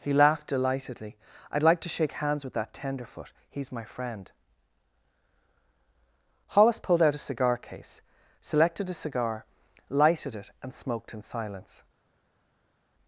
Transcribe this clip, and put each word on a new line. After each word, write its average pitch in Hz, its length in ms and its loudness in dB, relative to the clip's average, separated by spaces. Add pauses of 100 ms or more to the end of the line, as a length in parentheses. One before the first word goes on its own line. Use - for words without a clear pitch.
He 143 120 -2
laughed 147 340 6
delightedly. 131 680 -2 (360)
"I'd 147 100 0
like 165 200 6
to - 80 -4
shake 156 240 0
hands 147 300 -2
with 135 120 -10
that 110 180 -2
tenderfoot 127 600 -8 (140)
he's 139 240 -8
my 117 140 -8
friend!" 117 460 -8 (2250)
Hollis 220 320 6
pulled 170 240 2
out 147 140 4
a - 120 -2
cigar 123 300 0
case, - 420 -8 (400)
selected 170 480 0
a 180 60 -2
cigar, 120 500 -2 (460)
lighted 143 460 2
it, 101 160 -12 (100)
and 127 120 -10
smoked - 380 -4
in 107 100 -10
silence. 104 600 -8 (1200)